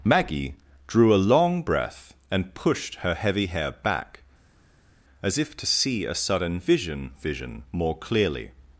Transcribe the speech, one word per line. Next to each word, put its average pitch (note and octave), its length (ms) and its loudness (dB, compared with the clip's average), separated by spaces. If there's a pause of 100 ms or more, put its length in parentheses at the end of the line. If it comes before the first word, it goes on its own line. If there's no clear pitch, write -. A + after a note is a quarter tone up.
Maggie F#2+ 520 0 (320)
drew A2+ 260 6
a G2 120 4
long E3+ 360 4
breath - 540 -4 (160)
and F#2+ 240 -2
pushed - 400 -2
her F2+ 180 -2
heavy G2+ 320 0
hair E2+ 260 -4
back, - 500 -4 (1000)
as G2 160 0
if D3+ 200 -4
to - 80 -12
see A2 400 -2
a A#1+ 100 -4
sudden F2 460 -2
vision D#2+ 580 0
vision B1 540 -8
more E2 240 -2
clearly. D#2 540 0 (280)